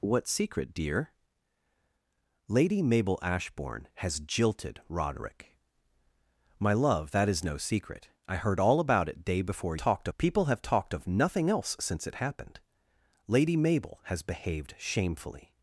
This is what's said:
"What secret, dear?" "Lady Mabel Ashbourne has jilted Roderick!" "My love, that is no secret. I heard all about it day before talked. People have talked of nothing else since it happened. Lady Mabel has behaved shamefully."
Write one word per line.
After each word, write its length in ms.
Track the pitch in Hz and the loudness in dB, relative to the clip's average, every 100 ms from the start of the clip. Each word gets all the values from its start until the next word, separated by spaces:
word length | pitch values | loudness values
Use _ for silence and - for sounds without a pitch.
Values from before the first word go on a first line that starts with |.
"What 260 | 101 120 - | 2 0 0
secret, 460 | - 214 - 65 | -2 -2 -2 -4
dear?" 400 | - 78 85 156 _ _ _ _ _ _ _ _ _ _ _ _ _ - | -4 -2 -2 -4 _ _ _ _ _ _ _ _ _ _ _ _ _ 0
"Lady 340 | 113 165 208 | 2 4 2
Mabel 360 | 147 117 98 92 | 4 4 4 0
Ashbourne 680 | 90 90 - - 67 55 - | 0 -2 -4 -8 -8 -8 -12
has 240 | - 95 78 | -6 -6 -4
jilted 600 | 76 - 113 101 78 55 - | -4 2 2 0 -10 -12 -8
Roderick!" 680 | 82 73 67 53 _ - _ _ _ _ _ _ _ _ _ _ _ | -4 -4 -4 -10 _ -20 _ _ _ _ _ _ _ _ _ _ _
"My 140 | 104 | 2
love, 380 | 104 143 92 76 | 4 4 2 2
that 180 | 101 101 | 2 2
is 140 | 87 | 2
no 140 | 82 71 | -2 -4
secret. 520 | - 107 - - - _ - | -2 -2 -4 -16 -16 _ -6
I 80 | |
heard 240 | 92 110 92 | -2 0 4
all 200 | 98 151 | 6 4
about 280 | 147 110 78 | 4 2 2
it 160 | 78 | -4
day 180 | 82 92 | -2 -2
before 360 | 95 95 87 80 | -2 -4 -4 0
talked. 320 | 127 98 - - | 0 0 -2 -2
People 300 | 170 208 156 | 0 2 0
have 160 | 117 | -2
talked 320 | - 110 - | 2 0 0
of 120 | 90 - | -6 0
nothing 440 | 95 170 196 165 | 2 2 2 0
else 260 | 208 - - | 0 -2 -6
since 260 | - 82 - | -4 -4 -6
it 80 | |
happened. 460 | - 135 - - - _ _ _ _ _ _ - | -6 -6 -6 -16 -18 _ _ _ _ _ _ 2
Lady 280 | 120 160 165 | 4 4 4
Mabel 440 | 160 160 - - | 4 2 0 -16
has 180 | - 87 | -6 -4
behaved 520 | - 90 - 78 71 - | -4 -6 -4 -4 -6 -12
shamefully." 760 | - - 92 80 - - - _ | -4 0 0 -2 -8 -14 -20 _